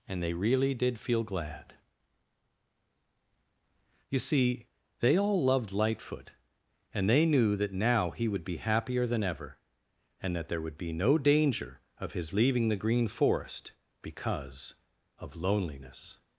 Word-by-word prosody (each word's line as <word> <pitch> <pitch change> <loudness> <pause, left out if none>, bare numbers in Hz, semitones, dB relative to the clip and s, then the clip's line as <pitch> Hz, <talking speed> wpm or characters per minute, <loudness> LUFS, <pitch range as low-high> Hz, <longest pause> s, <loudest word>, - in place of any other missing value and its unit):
And 95 -2 -5
they 85 0 -1
really 130 +9 +2
did 125 -2 -1
feel 115 0 0
glad. 85 -8 -7 2.4
You 135 - 0
see, 125 -4 +1 0.3
they 140 +9 +5
all 200 -5 +2
loved 130 -6 +2
Lightfoot 110 +2 -3 0.6
and 95 0 -1
they 140 +8 +6
knew 125 -10 +4
that 100 0 -2
now 105 -1 +2
he 115 +6 -3
would 100 -5 -3
be 90 -2 -5
happier 115 +6 0
than 115 -2 0
ever, 90 -7 -5 0.6
and 90 -2 -3
that 85 -1 -5
there 85 - -3
would 80 -1 -7
be 85 0 -6
no 110 - +3
danger 145 -1 +2 0.2
of - - -7
his 85 0 -4
leaving 120 +1 +3
the 110 - +2
Green 115 +4 +1
Forest 105 - -1 0.3
because 65 +1 -6 0.5
of 70 - -12
loneliness. 85 -8 -4
110 Hz, 145 wpm, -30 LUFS, 90-125 Hz, 2.4 s, they